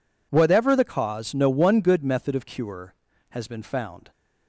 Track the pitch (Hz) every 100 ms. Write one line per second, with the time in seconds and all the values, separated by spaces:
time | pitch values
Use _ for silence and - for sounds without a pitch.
0 | _ _ _ 147 160 196 247 262 240 -
1 | 110 107 113 139 139 135 180 226 175 180
2 | 139 127 - 135 - - 110 92 92 _
3 | _ _ _ 127 113 117 107 135 104 87
4 | - _ _ _